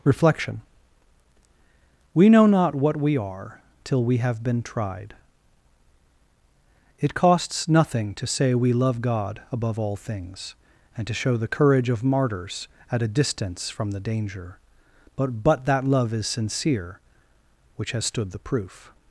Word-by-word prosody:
Reflection. 145 -6 +2 1.5
We 180 +6 +8
know 220 -1 +10
not 180 -6 +4
what 150 +2 +1
we 145 0 +1
are 95 -5 -9 0.2
till 130 -3 0
we 125 +1 +2
have 120 -2 -3
been 120 -2 -1
tried. 105 -3 -7 1.9
It 145 0 -1
costs 180 -1 +2
nothing 135 -10 +2
to 125 - -7
say 130 +1 +1
we 125 0 +2
love 125 -1 +1
God 110 -3 -3
above 115 -3 -4
all 105 -2 -3
things, 95 -2 -11 0.4
and 110 - -6
to - - -4
show 125 +2 0
the 115 0 -4
courage 135 -1 +3
of 120 -3 -2
martyrs 130 -9 -2 0.2
at 120 -1 -1
a 115 - 0
distance 105 -6 -2
from 105 -3 -6
the 100 - -7
danger; 100 -3 -7 0.6
but 130 -5 -4
but 155 -3 +3
that 135 -2 +1
love 130 -4 +1
is 110 -3 -3
sincere 105 - -3 0.8
which - - -6
has 115 - -3
stood 105 -6 -3
the 105 - -12
proof. 105 -5 -7
120 Hz, 150 wpm, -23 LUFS, 105-135 Hz, 1.9 s, know